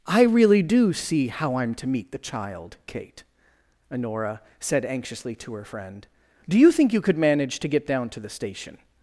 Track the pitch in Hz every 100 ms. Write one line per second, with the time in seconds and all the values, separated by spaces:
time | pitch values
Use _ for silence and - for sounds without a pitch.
0 | - 202 240 233 220 208 165 240 220 160
1 | - 160 123 - 156 127 120 113 131 131
2 | 98 - - 120 101 87 85 - - 113
3 | 95 - _ _ _ _ _ _ _ 127
4 | 120 110 107 110 _ _ - 143 117 131
5 | 117 113 127 113 - 110 104 110 95 101
6 | - _ _ _ - 202 320 330 269 220
7 | 180 160 156 147 139 - 151 143 147 135
8 | 120 - 104 - 107 95 - 78 _ _